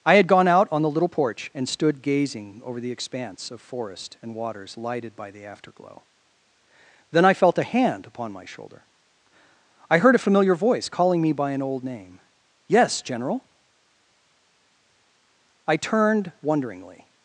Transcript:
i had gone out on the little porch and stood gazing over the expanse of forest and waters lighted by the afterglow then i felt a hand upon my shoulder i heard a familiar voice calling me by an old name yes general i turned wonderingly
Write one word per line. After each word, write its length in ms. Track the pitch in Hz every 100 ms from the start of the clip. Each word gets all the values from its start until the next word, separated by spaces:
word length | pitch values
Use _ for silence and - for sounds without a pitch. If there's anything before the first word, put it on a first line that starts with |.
i 120 | -
had 100 | 196
gone 220 | 185 190 180
out 200 | 175 214
on 100 | 151
the 80 | 156
little 200 | 147 175
porch 420 | - 127 104 -
and 140 | 143 127
stood 320 | - 156 139
gazing 600 | 135 139 139 117 101 101
over 160 | 123 120
the 120 | 123
expanse 580 | 120 - 127 117 - -
of 100 | 117
forest 560 | - 123 107 90 - -
and 120 | 117
waters 440 | 110 113 104 95 -
lighted 360 | 117 123 113
by 160 | 104 101
the 140 | 101
afterglow 600 | 101 95 - - - 50 _ _ _ _ _ _ _ _ _ _ _
then 160 | 160 190
i 80 |
felt 240 | 185 180 165
a 60 |
hand 420 | 139 240 247 101 -
upon 260 | - 117
my 140 | 95 90
shoulder 400 | - - - _ _ _ _ _ _ _ _ _ _ _
i 60 | 165
heard 180 | 233
a 100 | 240
familiar 300 | 208 196 196
voice 360 | 170 214 170 -
calling 320 | - 180 175
me 100 | 160
by 180 | 147 143
an 100 | 139
old 240 | 135 131
name 360 | 127 120 92 90 _ _ _ _ _
yes 320 | 208 233 -
general 460 | - 117 131 254 _ _ _ _ _ _ _ _ _ _ _ _ _ _ _ _ _ _ _ _ _ _ -
i 120 | 156
turned 560 | - 220 214 220 180 _
wonderingly 640 | 139 151 123 92 90 87 _ _